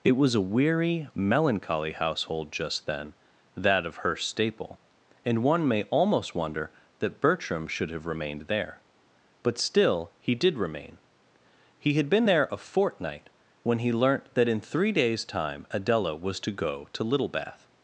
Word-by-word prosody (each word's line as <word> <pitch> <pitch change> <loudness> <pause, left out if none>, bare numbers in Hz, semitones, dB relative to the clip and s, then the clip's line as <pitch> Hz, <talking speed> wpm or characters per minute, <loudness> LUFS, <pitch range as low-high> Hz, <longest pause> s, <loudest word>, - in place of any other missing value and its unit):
It 130 - +5
was 135 -2 +5
a 110 - +4
weary, 155 - +1
melancholy 100 - +1
household 80 0 -3
just - - -3
then, 75 +1 -5 0.4
that 95 -3 +3
of 85 - -8
Hurst - - -1
Staple, 110 0 -3 0.4
and 115 -1 +1
one 155 +2 +4
may 105 -5 +2
almost - - +2
wonder 80 -1 -4 0.3
that - - -4
Bertram 80 -1 +1
should 85 - -3
have 80 0 -8
remained 75 -2 -5
there; 75 - -3 0.6
but - - 0
still 85 0 +3
he 125 - 0
did 180 +9 +2
remain. 75 -4 -6 0.8
He 145 - +1
had 150 -1 +1
been 215 +7 +5
there 185 -7 +5
a - - -4
fortnight, 80 - -2 0.3
when 120 -1 +1
he 120 0 +1
learnt 130 +4 +2
that 120 -1 +5
in 110 -2 0
three 180 - +1
days' 115 - +2
time 75 -2 -5
Adela 105 -5 +1
was 95 +3 -5
to 110 - -3
go 70 -7 -5
to - - -3
Littlebath. 130 +4 -2
110 Hz, 160 wpm, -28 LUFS, -, 0.8 s, It